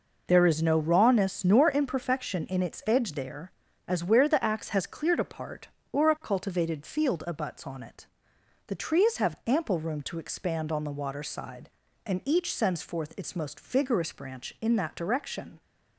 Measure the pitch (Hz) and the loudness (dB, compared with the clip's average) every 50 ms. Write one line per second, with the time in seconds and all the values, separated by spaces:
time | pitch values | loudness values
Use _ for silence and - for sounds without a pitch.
0 | _ _ _ _ _ - 180 180 175 175 156 151 160 165 160 160 151 160 170 180 | _ _ _ _ _ 6 6 8 8 6 4 4 2 2 2 2 2 4 4 6
1 | 220 247 254 220 190 190 - - - 180 196 240 302 339 - 285 294 254 - 254 | 6 6 6 4 2 0 -2 -2 2 4 6 6 6 4 4 2 0 0 -2 -4
2 | - - 262 262 - - - 170 156 - 185 185 185 170 - - - 214 233 269 | 0 0 -2 -2 -2 -4 -4 -4 -4 -2 0 0 0 -2 -4 -4 0 2 2 2
3 | 240 190 143 151 131 135 - 143 165 - _ _ _ _ _ _ _ - 185 160 | 2 0 -4 -6 -6 -6 -8 -10 -12 -14 _ _ _ _ _ _ _ -2 -2 -2
4 | 170 180 214 240 277 302 311 269 - 220 214 214 - - - 202 - - - - | 2 4 4 6 6 4 2 2 2 0 -2 -2 -6 -2 -2 -2 -2 -2 -8 -4
5 | 302 330 349 262 - - - - 131 123 156 170 - - _ _ _ _ - 277 | 0 0 2 0 0 -4 -6 -10 -8 -8 -10 -12 -14 -20 _ _ _ _ -2 2
6 | 311 311 311 - - - 208 180 - 196 170 180 165 160 165 143 147 - - 302 | 2 2 2 0 -2 -2 -2 -2 0 -2 0 0 0 0 -2 -6 -8 -6 -2 0
7 | 311 285 190 156 - 175 160 - 156 127 - - - 147 131 131 120 - - - | 0 0 0 -2 -4 -8 -6 -4 -6 -8 -8 -10 -12 -10 -10 -10 -12 -14 -16 -20
8 | - _ _ _ _ _ _ _ _ _ _ _ _ - 190 - - - 311 339 | -20 _ _ _ _ _ _ _ _ _ _ _ _ -8 -8 -8 -4 0 2 4
9 | 403 453 - - 226 170 151 _ _ 226 247 330 - - 196 160 156 160 156 147 | 4 4 2 2 -2 -2 -2 _ _ 0 0 0 2 0 -2 -2 -2 -4 -4 -4
10 | 143 - - 165 - - - - - 175 165 160 156 151 156 151 151 147 143 143 | -6 -6 -8 -8 -8 -8 -12 -6 -4 -4 -2 -2 -2 -2 -2 -2 -2 -4 -6 -6
11 | 143 139 135 143 147 - - 147 131 123 123 123 143 - _ _ _ _ _ _ | -6 -6 -6 -8 -10 -8 -8 -8 -10 -10 -12 -14 -16 -20 _ _ _ _ _ _
12 | _ - 180 185 - 269 302 359 - - - - 233 190 180 160 - - - 165 | _ -2 -2 -2 0 0 0 0 0 -2 -2 0 0 0 0 -2 -6 -6 -4 -4
13 | 156 - - - 160 - - 175 156 143 - - - - - 262 277 262 254 185 | -4 -4 -8 -10 -12 -8 -6 -6 -6 -6 -8 -16 -14 -2 0 0 2 2 0 0
14 | 165 - - - 139 135 131 123 - - - _ 214 220 240 214 165 143 - - | 0 -4 -8 -12 -12 -12 -12 -12 -12 -14 -10 _ 0 2 2 2 0 -4 -6 -6
15 | 170 180 233 285 - - - - 175 170 175 160 _ _ _ _ _ _ _ | -2 -2 -2 -2 -2 -6 -10 -10 -10 -10 -16 -20 _ _ _ _ _ _ _